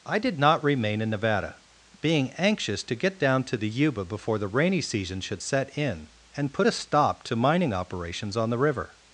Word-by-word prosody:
I 205 - 0
did 245 - -1
not 150 +3 +6
remain 115 -8 +1
in 110 0 -2
Nevada, 110 -2 -1 0.4
being 150 -4 +2
anxious 180 - 0
to 125 - -3
get 190 - -1
down 130 -2 +3
to 130 0 -4
the 110 - -3
Yuba 125 -3 0
before 110 +3 -3
the 105 -1 -4
rainy 165 - +2
season 95 -7 -3
should 95 -1 -6
set 135 +2 -2
in 105 - -4 0.3
and 145 -1 -3
put 195 +4 +3
a 230 - +6
stop 150 -1 +1
to 120 - -3
mining 155 - +3
operations 90 +2 -6
on 115 -1 0
the 120 - -1
river. 145 +4 -1
130 Hz, 205 wpm, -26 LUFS, 105-150 Hz, 0.4 s, not